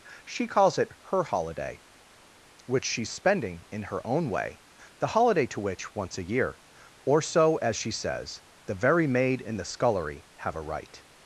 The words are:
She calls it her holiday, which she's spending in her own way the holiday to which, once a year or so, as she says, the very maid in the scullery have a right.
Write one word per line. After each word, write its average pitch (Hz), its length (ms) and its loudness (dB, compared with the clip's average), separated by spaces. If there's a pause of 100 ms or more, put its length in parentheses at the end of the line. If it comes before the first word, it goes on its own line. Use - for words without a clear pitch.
(240)
She - 220 -4
calls 196 320 6
it 120 100 2 (220)
her 185 120 4
holiday, 80 600 -4 (800)
which 123 200 0
she's - 260 -4
spending 110 600 0
in 104 120 -6
her 95 220 -6
own 143 260 0
way 62 280 -4 (400)
the 143 80 0
holiday 214 400 4
to - 120 -8
which, 101 340 -6
once 98 240 -6
a 95 60 -6
year 92 360 -2 (460)
or 147 160 4
so, 160 360 2
as 113 180 0
she - 160 -6
says, 65 500 -6 (240)
the 107 100 -4
very 147 300 4
maid 127 360 2
in 110 160 -6
the 90 80 -6
scullery 87 600 -2 (120)
have 87 180 -6
a 80 60 -6
right. 76 420 -10 (220)